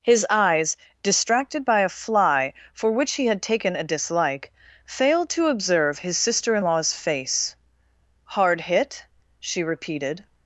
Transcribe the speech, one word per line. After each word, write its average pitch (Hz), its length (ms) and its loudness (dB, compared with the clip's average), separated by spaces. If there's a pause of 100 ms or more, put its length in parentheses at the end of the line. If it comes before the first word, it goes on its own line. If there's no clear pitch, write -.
His 233 280 4
eyes, 175 460 2 (260)
distracted 247 600 0
by 220 180 4
a 185 140 0
fly 156 580 2 (200)
for 220 180 0
which 262 220 0
he 269 140 0
had 208 120 0
taken 214 360 -2
a 156 80 -4
dislike, 156 680 -2 (320)
failed 311 460 0
to 330 200 0
observe 175 500 0
his 180 180 -4
sister - 380 0
in 202 100 0
law's 165 300 0
face. - 640 -4 (680)
"Hard 175 380 2
hit?" 190 420 0 (360)
she - 240 -6
repeated. 156 600 -4 (240)